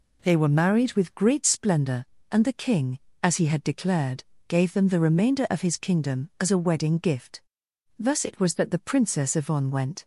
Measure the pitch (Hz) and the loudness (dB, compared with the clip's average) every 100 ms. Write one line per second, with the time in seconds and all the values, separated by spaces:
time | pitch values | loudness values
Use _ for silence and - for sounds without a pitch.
0 | _ _ 185 170 156 147 175 214 247 - | _ _ 0 2 4 4 4 2 2 0
1 | 175 - 208 285 - - 220 160 135 123 | -2 0 2 2 -2 -2 0 0 0 -4
2 | - - _ 214 226 - - 190 131 127 | -8 -20 _ 0 0 -2 -2 -2 -2 -6
3 | - _ 180 - 156 151 156 - 180 175 | -14 _ -2 0 0 0 -4 -4 -2 -2
4 | 135 131 - - _ 170 180 202 190 180 | -2 -6 -14 -20 _ 0 0 2 0 2
5 | 160 160 233 269 254 - 180 - - 170 | 2 4 2 0 -2 -2 -2 -4 -2 -2
6 | 143 131 147 _ 180 190 175 160 156 165 | 0 -6 -8 _ 0 0 2 0 0 0
7 | 180 131 - - _ _ _ _ _ - | 0 -2 -6 -20 _ _ _ _ _ -6
8 | 226 302 - - 185 - 175 175 - 277 | -2 -2 -4 -2 -2 0 -2 -2 -2 0
9 | 220 156 135 165 143 151 135 135 135 185 | 0 -2 -2 -2 -2 -2 -2 -2 -4 -8